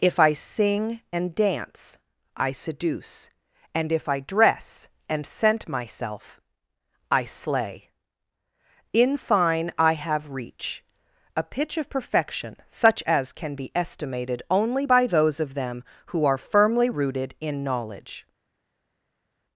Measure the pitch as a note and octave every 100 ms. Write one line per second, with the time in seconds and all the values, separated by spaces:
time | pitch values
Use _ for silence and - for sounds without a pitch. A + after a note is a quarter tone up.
0 | F3+ - D#3 D3+ - - G3+ G3+ A3 A#3
1 | _ F3 F3+ E3 G#3 C#3 F#2 - - -
2 | _ _ _ - C3+ C3+ - C#3+ E3+ B2+
3 | - - - _ _ _ _ E3 D#3+ D#3+
4 | - C#3 C3+ G3 G#3+ B2 - - - _
5 | - D3+ D3+ - G#3+ A3 - C3+ A#2 -
6 | A2+ G#2+ - - _ _ _ _ _ _
7 | _ C3+ B2 - - C#3 G#2 F#2+ _ _
8 | _ _ _ _ _ _ _ _ _ A3+
9 | B3 C#4+ - G3+ E3+ E3 E3 - D#3+ D#3+
10 | D#3+ D3+ D3+ C3 A#2 - - - _ _
11 | _ _ _ - - - D4+ E4 - C#4
12 | - F3+ D3+ - A#2 - _ - A3 -
13 | - D#3 C3 - D3+ C#3 C3 - F3 -
14 | C#3 B2+ B2 B2 - F#3+ A3+ C4 C#4 B3+
15 | B3 E3+ D#3 D3+ D3 C#3 B2+ B2 - -
16 | - E3 D3 C3+ - G#3 G#3+ A#3 B3 D#3
17 | C#3 C3 C3 - D#3 C#3+ C#3 B2+ A2 G2
18 | - - _ _ _ _ _ _ _ _
19 | _ _ _ _ _